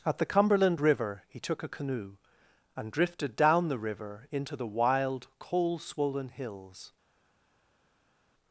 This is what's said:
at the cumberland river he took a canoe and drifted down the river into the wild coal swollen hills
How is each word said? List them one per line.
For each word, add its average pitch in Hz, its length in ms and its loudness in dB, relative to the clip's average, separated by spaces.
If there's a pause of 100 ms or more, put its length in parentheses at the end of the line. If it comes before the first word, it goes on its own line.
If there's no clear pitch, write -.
at 156 140 0
the 165 80 2
cumberland 190 560 4
river 117 480 2
he - 120 -14
took - 260 -4
a - 40 -10
canoe 117 500 -6 (580)
and 110 160 -6
drifted 151 440 -2
down 165 320 4
the 131 120 -2
river 104 500 -8
into 139 280 -6
the 117 100 -4
wild 127 640 0 (100)
coal 175 400 -2
swollen 139 480 -4
hills 98 640 -12 (1600)